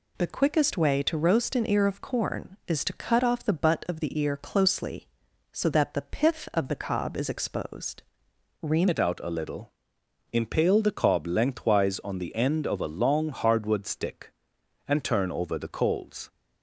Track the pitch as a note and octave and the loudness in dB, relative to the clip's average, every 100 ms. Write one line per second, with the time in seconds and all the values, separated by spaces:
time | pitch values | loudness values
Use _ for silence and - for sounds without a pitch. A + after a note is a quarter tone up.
0 | _ _ F3 - D4 D#4+ C#4+ - D#3 C#3 | _ _ -4 2 2 2 0 2 2 2
1 | C#3+ D#3 E3 A3+ - B3 A3 G#3 G3+ G3 | 0 0 2 2 2 -2 0 2 2 -2
2 | - B3 F#3 - - F#3+ - D#3 - - | -4 -2 -2 -4 -10 -16 -4 -4 -4 -8
3 | - A#3 B3 A#3+ - E3+ D#3+ E3 - D#3 | 0 2 2 0 -2 2 2 2 -2 -4
4 | D3+ D3 D3 C#3+ - G3 F#3+ - - E2 | -4 -2 -2 -2 -2 2 2 0 -6 -8
5 | _ _ _ _ _ - D#3+ D3+ C#3+ E3 | _ _ _ _ _ -2 2 2 2 -2
6 | - - D#4 D#4+ - - C3 C#3+ - A#2+ | -6 2 2 2 -4 -4 -2 -6 -2 -2
7 | - E3+ C#3+ A#2+ - - - - - - | -2 -4 -6 -6 -6 -6 -6 -8 -10 -12
8 | _ _ _ _ _ _ D3+ D#3+ F#3 - | _ _ _ _ _ _ 0 2 2 2
9 | F2 F2+ E2+ E2 D2+ C#2+ A2+ _ _ _ | 0 -2 -4 -4 -4 -8 -12 _ _ _
10 | _ _ _ A#2 A2+ - E3+ G#3 G#3 - | _ _ _ -2 0 2 4 4 2 2
11 | G#2+ F2+ D#2+ F#2 C3 B2+ - G#2 G2 F#2+ | 2 2 2 2 0 0 2 4 4 0
12 | G#2 F#2+ F2 A2 C3 D#3 C3 F#2 E2 E2 | -6 -6 -4 0 0 0 0 -2 -2 0
13 | A#2+ D3+ D#3 A#2+ A2+ A2+ G#2+ G#2 - - | 0 2 -2 0 2 2 2 -2 -2 -6
14 | - - - _ _ _ _ _ - D3 | -6 -6 -20 _ _ _ _ _ -2 -2
15 | - A2 F#2 D2+ F2 D#2+ D2+ - - D2+ | 2 0 0 -2 -2 -4 -6 0 0 0
16 | - - - _ _ _ | -6 -16 -16 _ _ _